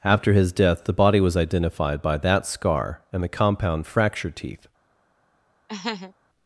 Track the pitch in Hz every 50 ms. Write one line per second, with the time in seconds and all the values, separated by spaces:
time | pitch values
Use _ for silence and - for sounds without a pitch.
0 | - 98 104 101 - 107 101 101 95 90 - - 98 87 87 - - - 92 -
1 | 98 101 101 101 95 90 82 90 82 80 - 87 85 80 - - 80 73 73 71
2 | - 78 76 76 78 90 95 98 - - - - - 95 80 69 - - 85 -
3 | _ _ - 92 87 85 - - 110 104 101 - - 87 80 78 78 - - 117
4 | 107 104 - - - 85 - - - 65 - - _ _ _ _ _ _ _ _
5 | _ _ _ _ _ _ _ _ _ _ _ _ _ _ 220 196 175 233 220 180
6 | 190 185 _ _ _ _ _ _ _